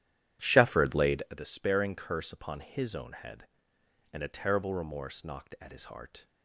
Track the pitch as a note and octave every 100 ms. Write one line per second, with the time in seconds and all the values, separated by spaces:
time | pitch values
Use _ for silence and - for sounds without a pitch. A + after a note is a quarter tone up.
0 | _ _ _ _ - C3 A#2+ E2 C#2+ D2+
1 | D2 C#2 - D2 D2 - G2 G2 G2+ F#2
2 | - E2 - - - D2+ - - B2 D#2+
3 | B1 - - - - _ _ _ _ _
4 | _ D#2 C#2+ - G2 G2+ F#2+ F#2 D#2+ D2
5 | C#2 - D#2+ C#2 - - - - - -
6 | - - _ _